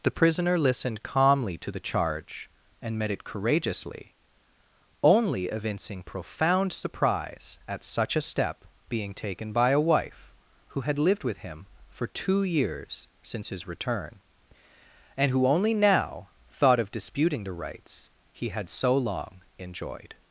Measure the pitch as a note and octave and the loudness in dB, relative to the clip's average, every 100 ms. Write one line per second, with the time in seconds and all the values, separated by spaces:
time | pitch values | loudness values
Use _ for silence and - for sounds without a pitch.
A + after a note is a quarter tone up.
0 | D#3 - E3 E3 F3 F3 C#3 B2+ B2+ A2 | 0 4 2 4 0 2 2 2 -2 -6
1 | - C3 C3+ C#3 A2 E2+ - F#2+ - G#2 | -2 4 4 4 0 -4 -6 -8 -4 0
2 | E2 D#2 - - - _ _ _ A#2 A2 | 0 -2 -8 -16 -16 _ _ _ -6 -4
3 | G#2+ G2+ - G#2 G#2+ D#3+ A2 F2+ - - | -2 -4 -6 -4 0 0 0 -4 -4 -10
4 | - _ _ _ _ _ _ _ _ _ | -16 _ _ _ _ _ _ _ _ _
5 | D3 G#3 A3 A2 F2+ A2 G#2+ G2+ - F#2+ | 4 6 4 -2 -2 -4 -4 -4 -6 -8
6 | - F#2 - - D#3+ F#3 F#3+ - - - | -8 -10 -10 -2 0 2 0 -2 -2 0
7 | C3+ F#2 D#2 - - - - G2+ - - | 2 2 -4 -12 -16 -16 -10 -6 -2 0
8 | A2 D#3 - - G2 - - _ _ A2+ | 0 2 2 2 -2 -4 -18 _ _ -4
9 | G2+ G2 G#2 F#2+ A2 A2 B2 C#3+ D#3+ D3 | -4 -6 -6 -6 -2 2 4 4 4 2
10 | - - - _ _ _ _ C#3 A#2+ C#3+ | 0 -14 -20 _ _ _ _ -6 -2 0
11 | D#3 G3+ C3 G2+ F2 D#2+ G2 - - - | 0 0 -2 -6 -10 -12 -16 -20 -20 -8
12 | A#2+ - - G3 G3 E3 G#2 C#2+ - - | -6 -4 0 0 2 0 0 -2 -10 -12
13 | - _ - A2 G2+ F#2 - E2 - A2+ | -12 _ -6 -4 -6 -6 -8 -6 -2 -2
14 | D2+ - _ _ _ - _ _ - - | -4 -12 _ _ _ -20 _ _ -20 -20
15 | - - C#3 B2+ B2+ D#3+ G#3+ A3 G3+ F3 | -14 -2 2 4 4 4 2 4 4 4
16 | - D2 G2+ _ - - C#3 B2 G#2 A#2 | 0 -10 -14 _ -20 2 4 4 2 -4
17 | - - E3 C#3 F#2+ F2 D2+ - - - | -4 0 0 0 -6 -6 -8 -10 -8 -8
18 | - _ _ - A#2 G2+ F#2 - B2+ C3+ | -8 _ _ -8 -6 -4 2 4 6 4
19 | A#2 E2+ C#2+ F#2 _ - F2+ F2 D2 C2 | 2 -4 -6 -14 _ -14 -12 -8 -8 -8
20 | - - _ | -14 -20 _